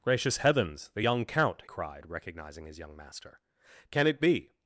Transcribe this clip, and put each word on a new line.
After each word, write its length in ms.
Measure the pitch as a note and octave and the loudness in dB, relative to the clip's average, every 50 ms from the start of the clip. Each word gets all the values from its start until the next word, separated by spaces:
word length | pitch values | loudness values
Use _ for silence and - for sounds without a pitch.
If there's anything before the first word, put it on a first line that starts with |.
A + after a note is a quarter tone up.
"Gracious 360 | _ B2 B2+ A#2+ - C3+ - | _ 2 0 2 2 0 -2
heavens! 520 | - - C#3 D3+ C3+ G2+ D#2+ D2 C#2+ - - _ | 2 2 4 4 4 2 0 -4 -12 -16 -10 _
The 80 | G#2 | 0
young 240 | A#2 A#2 B2 B2 A2+ | 2 2 2 2 0
count!" 360 | - - D#3 D#3 A#2 E2+ - - | 0 2 2 2 2 2 -4 -14
cried, 440 | - - - E2+ D2+ C#2+ D2 - D#2 | -12 -8 -8 -6 -6 -8 -14 -12 -8
recognizing 580 | E2+ D#2+ - F#2 E2 E2 D#2 D2+ D2 E2 D#2 | -8 -8 -8 -10 -12 -12 -12 -12 -14 -14 -14
his 120 | D#2 D#2 D#2+ | -14 -14 -14
young 180 | D#2+ D2+ D2+ | -14 -14 -14
master. 440 | D2+ D2+ C#2+ - - - - - _ _ _ _ _ _ - - - _ _ | -16 -18 -16 -16 -18 -18 -18 -20 _ _ _ _ _ _ -20 -20 -20 _ _
"Can 160 | - D3 C#3+ | 0 4 4
it 140 | D#3 D3+ - | 4 4 4
be? 320 | D#3 F3 E3 F#2 - _ _ _ _ | 4 4 4 2 0 _ _ _ _